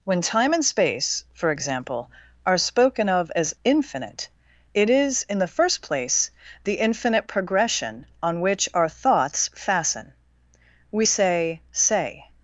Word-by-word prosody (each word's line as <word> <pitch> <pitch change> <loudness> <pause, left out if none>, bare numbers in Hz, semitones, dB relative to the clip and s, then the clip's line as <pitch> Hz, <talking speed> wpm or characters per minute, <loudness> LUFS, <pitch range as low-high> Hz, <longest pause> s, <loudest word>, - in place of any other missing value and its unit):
When 185 -2 -1
time 230 - +2
and 325 -3 +2
space, 485 - +1
for 165 -2 0
example, 130 -4 -5 0.3
are 185 0 +3
spoken 245 +4 +2
of 180 -2 0
as 165 -1 0
infinite, 280 +4 -1 0.4
it 205 +2 +3
is 270 +1 +3
in 200 -1 -3
the 185 -2 -1
first 350 +2 +2
place - - 0 0.3
the 205 -1 -2
infinite 225 0 +1
progression 190 - -1 0.2
on 170 0 -1
which 195 +2 +1
our 170 -2 +2
thoughts - - +1
fasten. - - -1 0.8
We 220 +1 +2
say 170 -6 +2
say. - - +1
195 Hz, 135 wpm, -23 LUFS, 170-240 Hz, 0.8 s, are